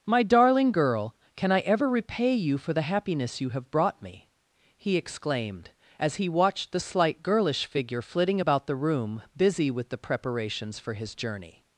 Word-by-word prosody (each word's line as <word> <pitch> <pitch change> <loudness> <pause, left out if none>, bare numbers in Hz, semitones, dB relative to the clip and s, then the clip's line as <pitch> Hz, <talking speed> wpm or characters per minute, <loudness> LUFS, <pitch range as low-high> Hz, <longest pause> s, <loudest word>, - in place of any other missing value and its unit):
"My 240 +3 +4
darling 250 +4 +7
girl, 120 - +1 0.2
can 190 0 0
I 190 - +6
ever 215 +9 +2
repay 245 0 0
you 155 - +1
for 145 +4 -4
the 160 - +1
happiness 160 -7 -2
you 135 -2 -3
have 130 0 -7
brought 155 +3 +1
me!" 95 -1 -17 0.5
he 195 -3 -1
exclaimed, 115 - -5 0.3
as 150 -2 0
he 195 -3 -2
watched 190 +3 +2
the 180 -1 -2
slight 165 -5 +1
girlish 190 - +1
figure 125 -4 -3
flitting 180 - 0
about 145 -6 +2
the 145 - -2
room, 130 -7 -2
busy 180 -7 +3
with 125 -1 -6
the - - -6
preparations 110 -3 -4
for 120 -1 -7
his 105 -1 -9
journey. 100 -9 -9
155 Hz, 180 wpm, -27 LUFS, 120-190 Hz, 0.5 s, darling